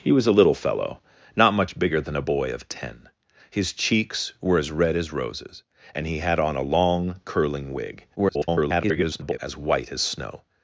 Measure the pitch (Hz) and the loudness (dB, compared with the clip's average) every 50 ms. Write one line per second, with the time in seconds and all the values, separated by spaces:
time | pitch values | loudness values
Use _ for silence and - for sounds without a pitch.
0 | - 127 143 135 110 117 101 104 95 82 69 - - - 53 50 50 50 - - | 4 4 4 6 6 6 8 8 8 6 6 2 -2 -4 -2 -2 -4 -6 -8 -12
1 | _ _ _ _ _ - _ 104 113 110 101 104 95 - - - 92 87 78 78 | _ _ _ _ _ -8 _ 4 4 4 6 2 0 0 0 -2 0 0 0 -2
2 | 73 80 76 71 67 76 73 69 67 64 60 62 - _ - - - 60 60 57 | -2 -2 -4 -4 -2 -2 -2 -2 -2 -4 -6 -8 -10 _ -12 -12 -12 -12 -12 -16
3 | - - _ _ _ _ _ _ - _ - 104 95 - - - - - 117 110 | -20 -20 _ _ _ _ _ _ -20 _ -4 -2 -2 -2 -4 -4 -2 2 2 2
4 | 110 - - - - - - _ - 92 90 82 71 73 78 78 85 82 80 85 | 0 -2 -6 -8 -8 -8 -10 _ 0 2 2 2 2 -2 0 2 2 2 2 0
5 | 85 80 78 71 62 57 - - - - - - _ _ _ _ - - - 76 | -2 -2 -4 -6 -6 -6 -8 -12 -14 -16 -20 -20 _ _ _ _ -20 -12 -8 -8
6 | 78 80 80 76 82 87 85 82 78 78 73 67 67 69 76 85 90 87 87 87 | -6 -4 -6 -4 0 0 0 2 0 0 0 -2 -2 0 2 4 4 4 2 0
7 | 87 92 90 - _ - - 87 78 73 71 71 69 67 67 65 55 50 - - | -2 -4 -6 -8 _ -4 -2 0 0 0 -2 -6 -8 -8 -8 -8 -8 -8 -10 -16
8 | - _ _ - 101 95 - - - - 85 80 76 73 87 87 - 107 - 85 | -20 _ _ 0 0 0 0 0 -2 0 0 0 0 2 0 0 0 0 0 0
9 | 90 82 76 - 69 73 71 - - 69 - 71 71 76 76 67 62 - 67 71 | 0 -2 -2 -6 -6 -6 -6 -6 -6 -10 -10 -8 -2 0 0 0 -2 -6 -6 -6
10 | - - - - 65 50 - - _ _ _ _ | -6 -6 -6 -8 -10 -10 -12 -16 _ _ _ _